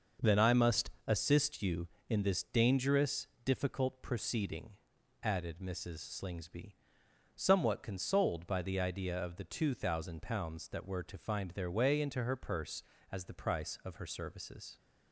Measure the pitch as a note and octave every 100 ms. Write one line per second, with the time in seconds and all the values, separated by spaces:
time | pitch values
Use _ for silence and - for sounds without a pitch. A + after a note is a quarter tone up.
0 | _ - A2+ G2+ A2+ B2 A#2+ - - -
1 | - A2 - D3 - - F#2+ F2 E2+ -
2 | _ G#2+ G2 F2+ - A#2+ A#2+ C3+ C3 C#3
3 | C#3+ - - _ - C3 C3+ - C3 -
4 | - A#2+ - A#2 F#2+ E2 D#2+ - _ _
5 | _ _ A2 F#2+ E2+ E2 F#2 F2+ F2+ D#2+
6 | - - F#2+ E2+ D#2 F2 G2+ _ _ _
7 | _ _ _ - - F#3+ B2+ G2 - F#2+
8 | - G3 E3+ E2+ F2+ F#2+ F2+ F#2 F#2 F#2
9 | F#2 F2+ F2 F2 F2+ - D#3 B2 F#2+ E2
10 | E2 E2 - A2 E2 D#2+ - F2+ F2+ F#2
11 | F2 F#2 - G#2 F#2 F#2+ F2+ F#2+ C3 D3
12 | D3 B2+ A#2+ C3 - F2 D2+ - - _
13 | _ G2 F2 F#2 - E2 D#2+ - F#2+ F2
14 | F2 - D#2+ - - - - - _ _
15 | _